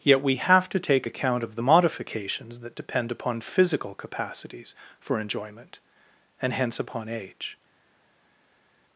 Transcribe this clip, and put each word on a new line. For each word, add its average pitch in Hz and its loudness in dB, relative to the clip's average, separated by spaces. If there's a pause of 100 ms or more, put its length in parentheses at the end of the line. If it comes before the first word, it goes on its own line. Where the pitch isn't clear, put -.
Yet 139 6
we 135 2
have 185 6
to 185 0
take 135 2
account 123 -2
of 110 -8
the 117 -4
modifications 120 2
that 117 -12
depend 117 -4
upon 117 -4
physical 147 2
capacities - -8 (240)
for 120 -4
enjoyment, 107 -8 (640)
and 127 0
hence 120 0
upon 117 -6
age. 107 -10 (1400)